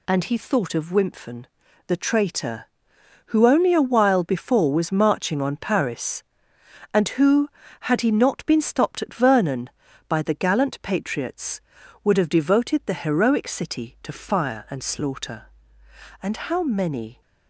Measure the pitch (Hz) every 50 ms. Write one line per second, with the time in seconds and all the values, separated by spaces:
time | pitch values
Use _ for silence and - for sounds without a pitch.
0 | _ - 185 185 170 - 240 220 - - - 254 185 - - 160 156 170 175 202
1 | 196 185 - - - 120 120 120 123 _ _ _ _ _ _ _ _ - 180 -
2 | - - - 220 208 170 - - - 123 113 117 - _ _ _ _ _ _ _
3 | _ _ _ _ _ _ - 214 226 240 269 330 359 359 349 330 277 254 254 226
4 | 208 202 190 185 170 - 196 170 - - 254 226 170 139 139 165 170 - 190 196
5 | 214 214 - - - - 160 143 139 139 143 - - - 214 190 147 123 117 -
6 | - - - - _ _ _ _ _ _ _ _ _ _ - - - _ - 214
7 | 208 - - - 277 277 285 285 285 285 _ _ - - - _ - - 247 -
8 | - 226 214 214 240 269 262 - - - 311 311 294 - - - 240 - - -
9 | - - - - 240 262 269 247 190 151 135 120 123 - _ _ _ _ _ _
10 | _ _ 165 156 151 - 151 _ - 185 190 226 277 269 - - - - 196 170
11 | - - - 151 131 113 - - - - - - _ _ _ - - - - _
12 | _ 208 202 196 175 151 - 165 147 151 196 226 233 - 311 294 _ - 185 -
13 | - 160 147 156 208 247 285 - - - - - 180 - - 131 117 120 _ _
14 | - - - - - - 214 185 151 131 113 110 - - 143 131 - - - -
15 | 151 139 131 - - - 117 104 - - _ _ _ _ _ _ - _ - -
16 | - - - _ - 196 220 - - - 330 370 359 285 220 196 185 170 139 120
17 | 110 110 120 _ _ _ _ _ _